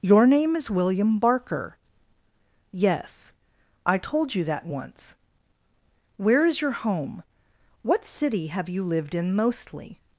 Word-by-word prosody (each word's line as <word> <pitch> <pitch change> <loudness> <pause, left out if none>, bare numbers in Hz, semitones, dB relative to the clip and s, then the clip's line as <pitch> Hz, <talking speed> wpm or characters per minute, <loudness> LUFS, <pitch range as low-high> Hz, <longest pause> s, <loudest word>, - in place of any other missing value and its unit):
Your 205 +4 +8
name 295 +5 +5
is 310 -7 -4
William 200 +3 +2
Barker?" 245 +2 0 0.9
"Yes. 190 -3 -2 0.5
I 180 +2 +4
told 300 +6 -2
you 175 -4 -1
that 155 +1 -4
once." 140 -5 -10 1.0
"Where 235 +10 +4
is 320 -3 +2
your 290 -2 0
home? 200 -11 -4 0.6
What 430 -1 +1
city 220 - -2
have 180 +2 -5
you 190 +2 -3
lived 165 -3 -3
in 175 +3 -1
mostly?" 235 +3 -3
205 Hz, 130 wpm, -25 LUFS, 180-255 Hz, 1.0 s, Your